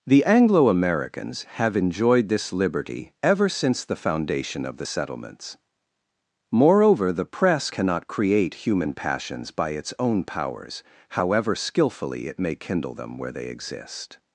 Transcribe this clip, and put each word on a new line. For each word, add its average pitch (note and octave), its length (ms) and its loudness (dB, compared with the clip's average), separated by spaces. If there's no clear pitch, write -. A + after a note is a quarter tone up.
The C#3 180 8
Anglo G#3 420 6
Americans F2+ 760 0
have A2 200 0
enjoyed G#2 500 2
this G#2 240 -2
liberty D2+ 720 -4
ever G3 260 2
since C3+ 380 -2
the - 100 -4
foundation D2+ 720 -2
of B1+ 120 -10
the C#2 100 -8
settlements; B1 720 -8
moreover, D3+ 600 4
the F2 140 -2
press E3+ 440 0
cannot F#2 400 -2
create G2+ 600 0
human F2 260 0
passions C2 600 -8
by D#2+ 180 -4
its D2+ 280 -8
own A2+ 260 0
powers, B1 600 -8
however G2+ 460 0
skillfully C#2 720 -2
it - 100 -10
may E2+ 180 -2
kindle D2 380 -4
them A#1+ 240 -12
where B1+ 140 -8
they B1+ 140 -8
exist. - 720 -12